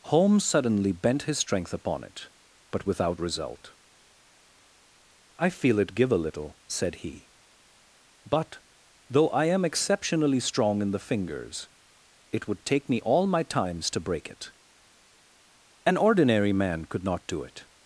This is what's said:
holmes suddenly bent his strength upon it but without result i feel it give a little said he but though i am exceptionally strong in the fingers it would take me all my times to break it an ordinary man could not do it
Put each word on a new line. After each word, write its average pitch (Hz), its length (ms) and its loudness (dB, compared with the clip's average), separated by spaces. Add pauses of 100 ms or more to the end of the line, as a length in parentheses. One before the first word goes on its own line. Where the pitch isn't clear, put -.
holmes 196 380 4
suddenly 107 480 2
bent 117 320 0
his 151 160 -4
strength 90 340 -4
upon 80 320 -6
it - 260 -18 (420)
but - 140 -4
without 87 360 -2
result 82 540 -8 (1600)
i 175 120 2
feel 117 300 2
it 95 160 0
give 127 160 2
a 104 60 4
little 78 400 -6 (100)
said - 280 -4
he - 340 -14 (960)
but - 340 -2 (500)
though 156 200 4
i 143 160 2
am 185 180 2
exceptionally 156 760 0
strong 104 420 0
in 98 100 0
the 98 80 -4
fingers 76 680 -6 (600)
it - 160 -4
would - 180 -6
take - 240 0
me 120 120 0
all 160 260 2
my 175 160 0
times 90 480 -4
to - 80 -4
break 85 300 -6
it - 220 -18 (1300)
an 185 100 2
ordinary 131 580 4
man 90 320 0
could 92 180 -8
not 92 240 -4
do 78 160 -6
it - 240 -18 (180)